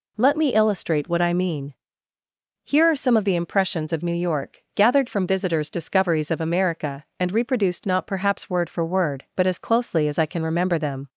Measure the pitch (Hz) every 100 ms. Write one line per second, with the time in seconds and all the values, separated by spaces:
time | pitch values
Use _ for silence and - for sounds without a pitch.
0 | _ - 247 294 311 220 214 196 - 156
1 | 147 170 175 175 185 151 139 - _ _
2 | _ _ _ _ _ _ - 294 330 302
3 | 254 226 196 175 170 202 185 175 156 160
4 | 170 170 175 151 - _ _ - 214 277
5 | 247 202 180 190 185 160 151 175 - 190
6 | 185 160 151 156 165 175 185 160 147 139
7 | - _ 180 202 240 247 190 180 190 185
8 | - 185 202 196 - 180 170 - 165 190
9 | 165 139 - - 185 180 - 233 240 165
10 | 151 147 156 170 160 165 185 165 151 135
11 | 139